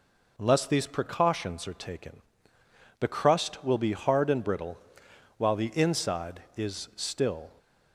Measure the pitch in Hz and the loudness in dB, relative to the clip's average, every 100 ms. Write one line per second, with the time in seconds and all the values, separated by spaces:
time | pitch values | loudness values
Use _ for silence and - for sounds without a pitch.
0 | _ _ _ - 104 135 - 143 - - | _ _ _ -2 4 4 4 0 0 -4
1 | 127 - 170 165 95 85 - 85 - 85 | -4 2 2 2 -4 -6 -10 -10 -10 -10
2 | 80 85 _ _ _ _ _ _ - _ | -12 -18 _ _ _ _ _ _ -20 _
3 | 123 - 147 165 - - 131 123 113 101 | -4 4 4 4 0 -6 0 0 0 0
4 | - 139 143 135 101 92 82 87 - - | 0 2 2 0 0 -4 -6 -10 -20 -20
5 | - - - _ 110 107 113 160 165 165 | -20 -20 -20 _ 0 2 -2 2 2 2
6 | - 85 85 90 - - 107 92 - - | -2 -4 -6 -12 -14 -6 -6 -6 -12 -8
7 | - - 127 80 76 - _ _ _ | -8 0 0 0 -12 -20 _ _ _